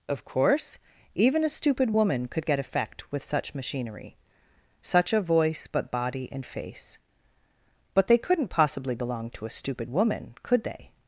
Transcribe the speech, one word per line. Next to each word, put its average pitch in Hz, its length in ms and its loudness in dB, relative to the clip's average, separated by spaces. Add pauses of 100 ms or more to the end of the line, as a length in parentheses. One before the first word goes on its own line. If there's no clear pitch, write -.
"Of - 180 -4
course, 170 540 2 (340)
even 262 300 4
a 311 60 2
stupid 262 420 2
woman 180 380 2
could - 200 -4
get 143 140 2
effect - 520 -6
with 143 120 -4
such - 320 -4
machinery: 120 640 -6 (680)
such - 300 2
a 220 80 4
voice 160 460 2
but - 240 -4
body 127 400 -4
and 131 140 -6
face. - 540 -8 (960)
But 196 120 4
they 233 120 6
couldn't 320 300 0
possibly 135 460 0
belong 117 360 -4
to - 140 -10
a 110 60 -6
stupid 120 400 -2
woman, 127 540 -2
could 247 220 2
they?" - 260 -10 (180)